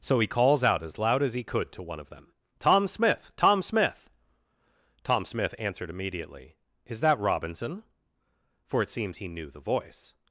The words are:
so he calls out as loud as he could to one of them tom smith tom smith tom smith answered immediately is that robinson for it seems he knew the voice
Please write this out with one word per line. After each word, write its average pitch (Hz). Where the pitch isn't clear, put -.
so 131
he 113
calls 127
out 98
as 80
loud 113
as 127
he 123
could 104
to -
one 82
of 73
them -
tom 196
smith -
tom 196
smith -
tom 110
smith 107
answered 92
immediately 82
is 113
that 151
robinson 101
for 127
it 101
seems 101
he 98
knew 82
the 76
voice -